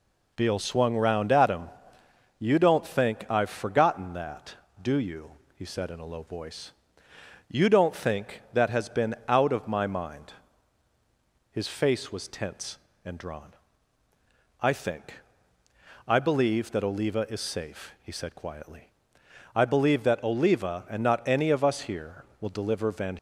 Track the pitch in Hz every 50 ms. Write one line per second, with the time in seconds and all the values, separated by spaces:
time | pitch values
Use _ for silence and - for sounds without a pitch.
0 | _ _ _ _ _ _ _ - 117 117 104 98 - - - 123 123 117 117 113
1 | 110 113 110 107 104 104 131 143 135 110 95 85 85 85 - - - - - -
2 | _ _ _ _ _ _ _ _ 110 110 139 165 180 170 165 151 - - - 135
3 | 127 113 110 - - - 110 107 104 - - - - 104 98 139 156 170 - 92
4 | 92 90 87 87 82 78 71 - _ - - - _ _ _ 92 92 120 135 143
5 | 120 92 82 80 76 78 78 76 _ _ _ _ 92 - - - 92 85 85 82
6 | 80 82 85 82 82 _ 87 85 80 80 - - - - _ _ _ _ _ _
7 | _ _ - - - - - - _ _ - 120 180 220 214 202 175 160 - -
8 | - 123 107 101 107 - - - - - - 120 120 113 117 117 107 - - 123
9 | 113 110 117 - - - 123 131 139 143 131 110 - 113 107 104 101 98 95 92
10 | 85 78 73 71 76 - - - _ _ _ _ _ _ _ _ _ _ _ _
11 | _ _ _ _ _ _ _ _ _ _ _ 113 101 - - - 156 143 127 -
12 | - - 104 92 - - - - 110 90 - - - - - _ _ _ _ _
13 | _ 92 90 87 - 90 78 76 71 80 - _ _ _ _ _ _ _ _ _
14 | _ _ _ _ _ _ _ _ _ _ _ _ - 127 143 - - 95 82 73
15 | - - - - _ _ _ _ _ _ _ _ _ _ _ _ _ - - -
16 | _ - 113 131 135 165 156 135 127 113 110 113 113 - - 107 98 101 98 101
17 | 110 107 98 110 107 - 110 - - - - 92 80 76 - - - - - _
18 | _ - 92 - - 85 _ - - 85 76 76 - - 80 76 - _ _ _
19 | _ _ _ _ _ _ - - - - _ 113 123 117 139 139 139 147 147 131
20 | 113 123 117 - - 113 117 120 151 208 185 120 98 90 87 90 - - 110 107
21 | 117 120 117 - - 127 127 139 156 160 147 131 139 143 135 - - - 98 82
22 | 78 80 87 - - _ _ _ 110 104 92 107 98 104 110 98 110 110 101 -
23 | 101 95 92 87